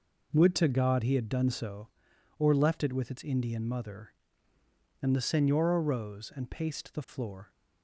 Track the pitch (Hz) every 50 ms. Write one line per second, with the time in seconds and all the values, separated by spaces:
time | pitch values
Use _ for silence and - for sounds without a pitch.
0 | _ _ _ _ _ _ 139 151 170 185 180 - 175 143 120 131 127 127 127 127
1 | 110 123 135 127 113 107 127 127 127 127 123 - 120 104 101 101 107 - _ _
2 | _ _ _ _ _ _ _ _ 151 151 147 139 147 156 156 _ 151 135 127 131
3 | 123 - 127 - - 151 131 131 120 117 117 113 113 117 123 123 113 107 95 98
4 | 107 - _ _ _ _ _ _ _ _ _ _ _ _ _ _ _ _ _ _
5 | - 131 131 135 - - - 156 143 139 143 156 165 170 175 170 160 151 135 120
6 | 110 104 101 101 107 - - 135 123 - - - 160 160 147 - - - _ 156
7 | 139 - - - 123 104 98 95 101 _ _ _ _ _ _ _